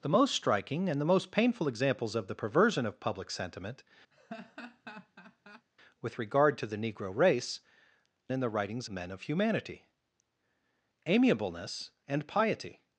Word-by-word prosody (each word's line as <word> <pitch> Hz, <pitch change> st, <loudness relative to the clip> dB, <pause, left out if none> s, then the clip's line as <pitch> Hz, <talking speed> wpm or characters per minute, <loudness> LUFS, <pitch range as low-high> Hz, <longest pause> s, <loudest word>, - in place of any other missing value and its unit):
The -, -, -4 dB
most 275 Hz, -2 st, +5 dB
striking 175 Hz, +7 st, 0 dB
and 140 Hz, -, -1 dB
the 145 Hz, -, -1 dB
most 185 Hz, +2 st, +3 dB
painful 220 Hz, -6 st, +2 dB
examples 125 Hz, -3 st, -1 dB
of 115 Hz, -, -2 dB
the 105 Hz, -, -7 dB
perversion 165 Hz, -, +3 dB
of -, -, -7 dB
public -, -, -5 dB
sentiment, -, -, -8 dB, 2.2 s
with 115 Hz, 0 st, -8 dB
regard 140 Hz, +6 st, +4 dB
to 125 Hz, -, -5 dB
the 110 Hz, 0 st, -7 dB
negro 105 Hz, -3 st, -6 dB
race, 120 Hz, -, +3 dB, 0.7 s
in 130 Hz, -, -1 dB
the 125 Hz, -, 0 dB
writings 110 Hz, +3 st, -4 dB
men 90 Hz, -1 st, -9 dB
of 95 Hz, -, -13 dB
humanity, 205 Hz, +9 st, -2 dB, 1.2 s
amiableness 225 Hz, -, +2 dB, 0.2 s
and 145 Hz, +2 st, -3 dB
piety. 215 Hz, +4 st, -1 dB
130 Hz, 135 wpm, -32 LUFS, 110-185 Hz, 2.2 s, most